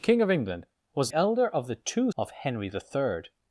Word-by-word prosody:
King 230 0 +6
of 200 - +3
England, 95 - 0 0.3
was 135 -5 +1
elder 220 +10 +4
of 150 - -2
the 120 - -4
two 230 - 0
of - - -2
Henry 115 -8 -4
the 95 +1 -6
Third. 140 - -2
140 Hz, 205 wpm, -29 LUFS, -, 0.3 s, King